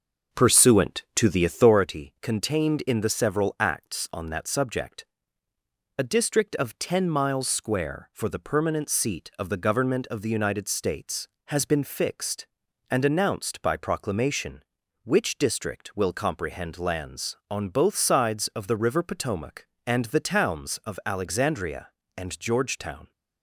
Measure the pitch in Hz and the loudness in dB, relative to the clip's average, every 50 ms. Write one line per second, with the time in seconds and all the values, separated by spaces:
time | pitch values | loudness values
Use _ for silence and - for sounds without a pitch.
0 | _ _ _ _ _ _ _ - 127 - - - - 127 113 101 87 - _ - | _ _ _ _ _ _ _ 6 6 6 8 8 8 10 8 8 6 4 _ -12
1 | - _ _ - 120 104 82 92 85 82 - - 123 117 107 101 92 - - 80 | -14 _ _ 2 2 4 4 4 2 2 4 8 8 8 8 8 4 0 -4 -12
2 | 71 - _ _ - - 113 104 - - 147 156 156 156 151 139 - - 123 110 | -12 -14 _ _ -6 -4 -4 -4 -2 -2 0 0 2 2 0 0 0 0 0 0
3 | 101 110 - - 123 107 92 104 98 98 - _ 107 92 76 - _ _ - - | 0 0 0 0 0 0 2 2 0 0 0 _ -2 -2 -2 -4 _ _ -8 -8
4 | - - - 85 82 80 78 80 - - - 143 139 117 - 87 65 - _ - | -8 -8 -8 -8 -6 -6 -6 -6 -6 -4 -2 -2 -2 -2 -2 -6 -6 -6 _ -20
5 | - _ _ _ _ _ _ _ _ _ _ _ _ _ _ _ _ _ _ - | -20 _ _ _ _ _ _ _ _ _ _ _ _ _ _ _ _ _ _ -6
6 | 135 120 - 233 226 - - 226 208 _ - - 143 113 - _ - - 175 190 | -4 0 2 0 0 2 2 0 0 _ -2 -4 -4 -4 -4 _ -6 -2 0 0
7 | 190 175 156 143 139 139 135 135 131 - - - _ 110 107 95 82 71 67 65 | 2 2 2 2 2 2 0 -2 -2 -2 -4 -4 _ 0 0 0 0 -4 -6 -10
8 | - _ _ - 113 101 92 87 _ - - 151 160 165 156 156 147 - - - | -16 _ _ -6 -4 -4 -4 -6 _ -2 0 0 0 0 -2 -2 -2 -2 -2 -2
9 | - 120 92 - _ - _ - 101 85 104 90 98 107 104 123 127 127 127 127 | 0 -2 -4 -4 _ -14 _ -8 -4 -4 -4 0 0 2 2 2 2 0 0 -2
10 | 127 - 127 107 95 110 113 107 107 101 101 104 98 - - - - 101 78 69 | -4 -6 -8 -6 -4 -2 -2 0 2 2 0 0 -2 -4 -6 -2 -2 -2 -4 -4
11 | - - - - - _ _ _ _ - 147 143 - _ 151 143 135 - - - | -6 -8 -8 -8 -8 _ _ _ _ -4 -2 -2 2 _ 2 0 2 -2 -2 -2
12 | 180 123 - - - - - - - _ _ _ _ _ _ _ _ _ 120 131 | -2 -2 -2 -6 -6 -6 -6 -8 -10 _ _ _ _ _ _ _ _ _ 0 2
13 | 131 143 147 175 202 185 107 - - - - - - 82 78 78 - - 87 - | 2 2 2 2 2 0 0 -2 -6 -10 -10 -2 -2 -2 -2 -2 -2 -4 -4 -2
14 | - 104 98 104 123 143 143 - - 78 67 - _ _ _ _ _ _ _ _ | -2 -2 0 0 0 0 -2 -4 -6 -8 -12 -14 _ _ _ _ _ _ _ _
15 | _ 110 139 196 - - - _ 143 117 - - - 78 62 _ _ - _ 98 | _ 2 2 2 2 0 -2 _ 0 0 0 -2 -6 -6 -8 _ _ -12 _ 0
16 | 101 92 87 - - 95 80 - 82 76 71 90 87 82 80 85 90 90 85 80 | 0 0 0 -2 -4 -4 -2 -2 -6 -8 -6 -8 -8 -8 -6 -4 -2 -2 -2 -2
17 | 73 65 65 - - - - _ _ _ 101 101 101 92 87 131 156 208 - - | -4 -8 -10 -10 -10 -10 -10 _ _ _ -6 -4 -4 -2 0 2 2 2 2 0
18 | - - 175 139 120 113 110 104 - - _ 117 101 98 117 101 110 120 123 165 | 0 2 2 2 2 0 -2 -2 -6 -6 _ -8 -2 -2 -2 0 0 0 0 0
19 | 170 - 196 - - 131 104 82 69 - _ - - _ _ _ _ 123 120 123 | -2 -2 -8 -8 -4 -4 -4 -4 -6 -10 _ -20 -20 _ _ _ _ -2 0 0
20 | 120 113 147 160 - - 180 208 180 113 82 73 69 - - - _ 113 95 - | 0 0 0 0 0 2 0 0 0 0 -2 -4 -6 -8 -10 -8 _ -10 -10 -6
21 | - 107 101 95 92 82 85 113 131 156 160 110 92 82 69 65 - - _ _ | -6 -4 -4 -4 -4 -4 0 0 0 0 0 -2 -4 -6 -6 -8 -12 -16 _ _
22 | _ _ _ - 92 92 - - - - 117 123 135 123 - _ - 82 73 78 | _ _ _ -10 -10 -10 -10 -8 -2 0 0 0 0 -2 -4 _ -8 -10 -10 -12
23 | 78 _ _ _ _ _ _ _ | -18 _ _ _ _ _ _ _